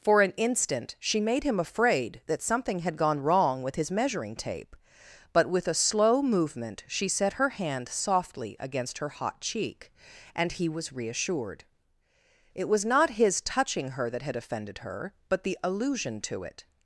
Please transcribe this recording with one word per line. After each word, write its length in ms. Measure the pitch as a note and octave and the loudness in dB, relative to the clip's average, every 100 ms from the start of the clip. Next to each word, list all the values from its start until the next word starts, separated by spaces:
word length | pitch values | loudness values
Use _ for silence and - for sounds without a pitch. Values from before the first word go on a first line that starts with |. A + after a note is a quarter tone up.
For 220 | - G#3 | 6 6
an 100 | G3 | 6
instant 600 | - A#3 B3 - C3 A#2 - | 2 0 0 0 -2 -6 -8
she 220 | - A3 | -2 0
made 220 | G#3+ C4+ | 2 0
him 160 | C#4+ G3+ | 0 0
afraid 600 | E3 - A#3+ D#3 A2 - | -2 2 4 4 0 -8
that 160 | - D#3 | -6 -4
something 380 | - A#3 B3+ F3+ | 0 -2 0 -2
had 180 | E3+ D#3 | -4 2
gone 240 | D#3 D3 | 2 2
wrong 400 | C#3 F#3 D#3 C3 | 4 4 4 0
with 140 | C3 | -4
his 160 | D3+ D3+ | -2 -2
measuring 440 | F#3+ C4+ G3+ G#2+ | 0 0 -2 -6
tape; 400 | A2 - F2 - - _ - - - - | -8 -8 -8 -10 -20 _ -20 -20 -20 2
but 160 | E3+ D#3 | 2 4
with 200 | F3+ F3 | 0 0
a 160 | E3 | 0
slow 400 | - G#3+ A3 B3+ | 2 4 6 6
movement 600 | C#4 G3 D#3 B2 A2+ G2 - | 4 4 2 -2 -8 -10 -10
she 200 | - F#3+ | -4 -2
set 260 | - G3 | 0 0
her 160 | - C4+ | 2 -2
hand 380 | - E3+ C3+ B2 | 0 -4 -4 -6
softly 720 | - - F#3 F3 - A2 - | -6 0 0 0 -8 -10 -8
against 380 | C3+ C3 B2 - | -6 -4 -4 -6
her 120 | D3 | -8
hot 320 | - A#2+ - | -4 -6 -4
cheek; 520 | - A3+ C#3 - - _ - - - | -6 -4 -6 -8 -20 _ -20 -20 -12
and 200 | - E3+ | -4 -4
he 140 | E3+ E3+ | -2 -4
was 240 | D#3 D#3 | -4 -8
reassured: 760 | C3 A2+ A#2+ - E3 G#2+ D#2+ - _ _ _ _ _ _ _ _ | -8 -6 -4 -2 -4 -4 -10 -18 _ _ _ _ _ _ _ _
it 100 | - | -8
was 180 | E3+ G#3+ | 0 2
not 280 | G#3+ C4 D#4+ | 4 4 4
his 300 | G#3+ G#3+ E3+ | 4 4 4
touching 480 | - - C4+ F3+ C3 | -2 0 0 -2 -4
her 180 | B2+ A#2+ | -4 -4
that 140 | A#2+ | -2
had 120 | C#3 | -6
offended 440 | A#2 - A2+ G#2 G2 | -6 -6 -6 -6 -10
her, 340 | - F#2+ F#3 _ _ | -10 -8 -8 _ _
but 140 | F#3 | -2
the 120 | G3 F3 | -2 -2
allusion 560 | F#3 G3 C4 B3+ C3 G#2+ | -2 0 -2 -2 -4 -6
to 220 | - G2+ | -6 -6
it. 220 | F2 - - _ | -8 -12 -20 _